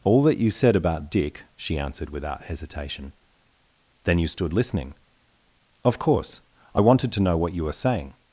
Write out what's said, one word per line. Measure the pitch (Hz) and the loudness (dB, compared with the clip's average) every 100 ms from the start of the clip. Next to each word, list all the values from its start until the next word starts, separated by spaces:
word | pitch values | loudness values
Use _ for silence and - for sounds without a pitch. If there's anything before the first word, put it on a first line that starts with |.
"All | 98 123 | 4 4
that | 151 - | 4 2
you | 113 | 0
said | - 123 | 4 4
about | 98 85 80 76 | 4 0 -4 -2
Dick," | 101 73 - - | -2 -2 -6 -20
she | - - 78 | -14 -6 -4
answered | 71 - 69 | -4 -6 -10
without | 71 71 69 | -8 -8 -10
hesitation. | - 78 76 - 71 - 69 _ _ _ _ _ _ _ _ _ | -10 -10 -10 -12 -10 -10 -14 _ _ _ _ _ _ _ _ _
"Then | - 85 | 0 0
you | 82 | 0
stood | - 85 | -2 -2
listening?" | 90 123 90 67 - _ _ _ _ _ _ _ _ | -2 -2 -4 -6 -16 _ _ _ _ _ _ _ _
"Of | 123 120 | -2 0
course. | - 113 - - _ _ _ | 0 0 -2 -14 _ _ _
I | - | 2
wanted | 104 131 123 | 4 4 2
to | 101 | 2
know | 95 82 | 2 2
what | 82 | 0
you | 87 | -2
were | 78 | -4
saying." | - 127 113 67 - _ | -2 -2 -2 -6 -16 _